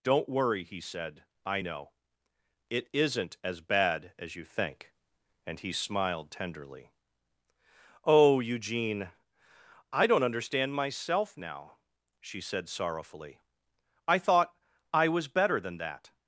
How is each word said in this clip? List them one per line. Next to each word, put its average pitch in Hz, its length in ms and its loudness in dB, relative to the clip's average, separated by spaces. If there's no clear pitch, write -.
"Don't 139 260 2
worry," 123 340 0
he 87 180 -12
said, 80 420 -10
"I 98 160 -2
know. 80 320 -8
It 120 220 -4
isn't 123 500 -2
as 90 180 -6
bad 87 580 0
as 85 160 -10
you 85 100 -12
think." - 480 -6
And 80 140 -10
he 92 140 -6
smiled 92 580 -4
tenderly. 71 600 -10
"Oh, 147 340 8
Eugene, 110 720 -2
I 165 160 4
don't 202 160 6
understand 127 500 0
myself 143 640 -2
now," 76 400 -12
she - 200 -12
said 87 280 -6
sorrowfully. 80 720 -8
"I 175 120 4
thought 175 360 2
I 160 160 4
was 165 180 0
better 180 320 2
than 87 200 -8
that." 78 320 -10